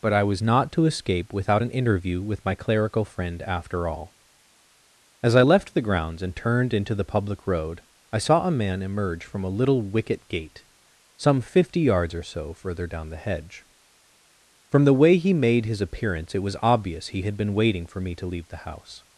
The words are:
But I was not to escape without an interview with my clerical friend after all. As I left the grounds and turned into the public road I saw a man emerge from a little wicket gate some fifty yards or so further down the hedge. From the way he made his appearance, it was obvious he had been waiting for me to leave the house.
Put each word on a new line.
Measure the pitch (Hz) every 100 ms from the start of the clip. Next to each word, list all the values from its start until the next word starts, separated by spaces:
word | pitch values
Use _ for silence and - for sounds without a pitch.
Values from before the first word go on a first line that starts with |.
But | 110
I | 104
was | 101 98
not | 113 123 -
to | - 160
escape | - - 90 -
without | 101 95 104
an | 120
interview | 131 120 95 92 87
with | 101 101
my | -
clerical | - - 110 107 113
friend | 104 - 87 87
after | 98 90 - 90 85
all. | 76 76 _ _ _ _ _ _ _ _ _ _ _
As | 117
I | 123
left | 127 190 -
the | 170
grounds | 110 90 80 82
and | 92
turned | - 117 120 127
into | 110 101 104
the |
public | 98 104 101 98 -
road | 87 80 85 _ _ _
I | 110
saw | - 160 185
a |
man | 143 101 92
emerge | 95 101 98 85
from | - 101
a | 92 98
little | 131 131
wicket | 101 107 - 113 _
gate | 87 80 - _ _ _ _ _ _
some | 147 135
fifty | - 185 175 180
yards | 143 92 85
or | 87
so | - - 78
further | 82 95 85 87
down | 85 78
the | 78
hedge. | - 85 80 - _ _ _ _ _ _ _ _ _ _ _
From | 143
the | 143
way | 135 160 180
he | 180
made | 175 117 120 110
his | 104
appearance, | 98 - 110 82 82
it | 101
was | 98 90
obvious | 117 120 92 82 -
he | 98
had | 98 104
been | 107
waiting | 101 113 95 85
for | 95
me | 92 85
to | 90
leave | 87 85
the | 87 -
house. | 76 - - _